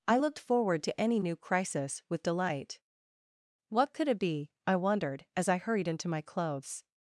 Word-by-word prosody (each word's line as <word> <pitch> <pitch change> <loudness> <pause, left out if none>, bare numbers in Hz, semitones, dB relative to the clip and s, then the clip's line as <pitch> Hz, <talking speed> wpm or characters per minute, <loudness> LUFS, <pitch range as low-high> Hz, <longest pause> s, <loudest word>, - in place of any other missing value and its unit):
I 225 - +7
looked 290 +4 +2
forward 215 -11 +2
to - - -2
any 225 +1 +4
new 175 -4 0
crisis 165 -5 -1
with 165 -2 -3
delight. 170 -5 -1 0.9
What 255 +6 +3
could 315 -3 -1
it 245 -6 +3
be, 155 -6 -2
I 190 0 +5
wondered, 175 -6 0
as 185 +1 +1
I 180 -1 +5
hurried 195 -3 0
into 160 +1 -3
my 155 -2 -1
clothes. 155 -5 -5
180 Hz, 180 wpm, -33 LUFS, 160-220 Hz, 0.9 s, I